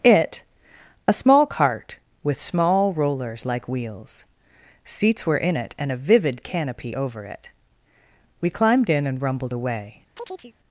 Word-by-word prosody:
It - - +5 0.7
a - - +6
small 275 +3 +7
cart 290 - -1 0.3
with 145 -2 -2
small 185 +3 +2
rollers 130 -7 -2
like 125 -1 -5
wheels. 120 -6 -7 0.6
Seats 220 -1 +2
were 155 -2 +2
in 175 -1 -1
it - - -8
and 145 -2 -4
a 130 - -4
vivid 145 - +3
canopy 130 -9 -6
over 125 -6 -6
it. - - -14 0.9
We 175 +1 0
climbed 225 +4 +3
in 145 -3 +1
and 130 -1 -5
rumbled 130 -2 -4
away. 120 -4 -6
140 Hz, 140 wpm, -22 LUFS, 125-175 Hz, 0.9 s, small